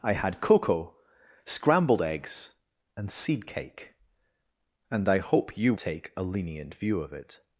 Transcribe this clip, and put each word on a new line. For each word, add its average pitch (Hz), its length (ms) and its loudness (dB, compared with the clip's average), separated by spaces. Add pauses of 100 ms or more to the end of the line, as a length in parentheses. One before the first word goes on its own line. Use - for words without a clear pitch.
I 107 100 2
had 92 280 -2
cocoa, 85 540 4 (500)
scrambled 151 560 4
eggs, 80 520 -4 (440)
and 104 120 -6
seed - 380 0
cake. - 480 -12 (960)
And 101 180 0
I 95 120 4
hope - 360 0
you 113 180 2
take 80 420 -6
a 95 80 -6
lenient 82 520 -6
view 104 260 -2
of 73 120 -10
it.' - 280 -16 (180)